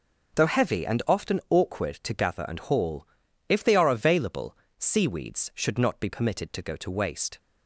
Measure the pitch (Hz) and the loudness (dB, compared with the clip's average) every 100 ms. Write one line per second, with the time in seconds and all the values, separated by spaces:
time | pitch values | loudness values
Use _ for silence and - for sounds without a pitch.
0 | _ _ _ - 160 - 254 92 - 117 | _ _ _ 2 4 4 2 0 0 -2
1 | - 196 - 190 _ 135 - - 76 - | 2 0 0 -4 _ 2 2 -2 -4 -4
2 | - 110 95 87 - 82 - 135 85 76 | -8 -2 -2 -2 -8 -8 -2 0 0 -4
3 | - _ _ _ _ 202 - 196 160 117 | -12 _ _ _ _ 0 4 6 4 4
4 | 156 175 104 69 57 _ _ _ - 220 | 2 2 0 -6 -8 _ _ _ -2 2
5 | 165 85 58 - - - - 107 120 - | 0 -2 -8 -10 -10 -4 -4 0 0 0
6 | 101 - 117 95 - - 85 78 - 92 | -6 -2 -2 -2 -8 -8 -8 -8 -6 -4
7 | 95 - - - _ _ | -4 -4 -10 -10 _ _